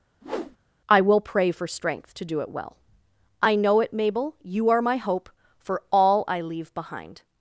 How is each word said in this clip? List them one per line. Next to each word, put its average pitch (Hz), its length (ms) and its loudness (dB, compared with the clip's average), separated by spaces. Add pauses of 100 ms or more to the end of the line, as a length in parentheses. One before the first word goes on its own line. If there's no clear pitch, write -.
(880)
I 202 100 8
will 208 220 4
pray 185 280 0
for 175 160 -6
strength - 500 -8
to 185 100 -10
do 160 160 -4
it 101 80 -8
well. - 260 -12 (640)
I 220 140 2
know 208 280 4
it, - 120 -4
Mabel. 214 480 -4
You 214 280 -2
are 233 120 4
my 240 160 0
hope 202 320 -4 (300)
for - 320 -6
all 196 360 4
I 175 140 -4
leave 165 320 -8
behind. 127 480 -12 (180)